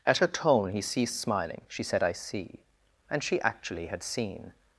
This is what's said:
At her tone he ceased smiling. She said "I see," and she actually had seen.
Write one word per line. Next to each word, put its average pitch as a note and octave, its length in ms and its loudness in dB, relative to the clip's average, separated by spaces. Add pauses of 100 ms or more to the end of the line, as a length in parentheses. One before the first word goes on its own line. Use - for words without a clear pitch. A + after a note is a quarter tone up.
At C3 140 6
her F#3 100 6
tone A#2 460 4
he G#2 80 0
ceased - 400 -2
smiling. F#2+ 460 -2
She - 160 -6
said G2 180 2
"I F2 100 4
see," - 540 -8 (420)
and D3+ 160 -2
she - 180 0
actually E2+ 460 -2
had F2+ 140 -6
seen. G2 520 -6 (240)